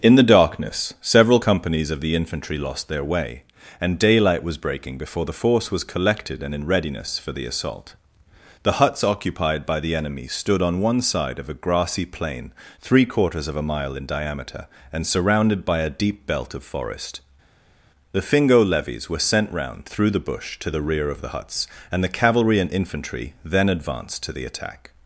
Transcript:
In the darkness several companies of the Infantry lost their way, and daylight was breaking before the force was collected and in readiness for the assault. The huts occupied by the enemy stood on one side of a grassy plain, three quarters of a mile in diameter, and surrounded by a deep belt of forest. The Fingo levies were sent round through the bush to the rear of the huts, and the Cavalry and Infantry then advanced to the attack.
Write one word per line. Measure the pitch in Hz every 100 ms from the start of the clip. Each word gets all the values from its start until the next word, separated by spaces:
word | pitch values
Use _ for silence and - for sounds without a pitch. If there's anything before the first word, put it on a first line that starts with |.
In | 117
the | 131
darkness | 117 101 80 - - - - -
several | - 117 113 123
companies | - 95 85 80 76
of | 76
the | 80
Infantry | 82 82 78 - 76
lost | 69 65 -
their | 76
way, | 71 87 65 62 _ _ - -
and | 90 87
daylight | 107 113 98 85
was | 85 78
breaking | 78 69 65 65
before | 73 87
the | 80
force | 78 117 117 -
was | 90
collected | - 90 95 104 - 76
and | 73
in | 73
readiness | 73 92 78 60 - -
for | -
the | 67
assault. | 60 - 76 50 - - _ _ _ - - -
The | 104 -
huts | 139 -
occupied | 104 104 92 82 78 78 69
by | 78
the | 80 80
enemy | 76 69 64
stood | - - 95
on | 87 90
one | 107 120
side | - 90 69 64
of | 67
a |
grassy | 71 87 87 85 -
plain, | 87 - 80 64 65 - - -
three | - 131 123
quarters | - 90 82 76
of | 76
a |
mile | 76 73 69
in | 67
diameter, | 67 73 76 71 64 - - - -
and | 82 80
surrounded | 92 92 107 110 101
by | 90 82
a | 80 -
deep | 104 101 -
belt | 73 64
of | 67
forest. | - 71 58 - - - _ _ _ _ _ _ _ _ _
The | 95
Fingo | - 147 143 123
levies | 101 80 67 57 -
were | 80
sent | - 110 107
round | 85 65 50 -
through | - 104
the | 98 76
bush | 64 - -
to | -
the | 78
rear | 76 78 73
of | 73
the | -
huts, | 65 - - - - -
and | 90
the | 92 -
Cavalry | 117 117 113 104
and | 87
Infantry | 95 90 78 65 64 60 -
then | 80 95 98
advanced | 87 73 64 - -
to | -
the | -
attack. | 64 - - - - _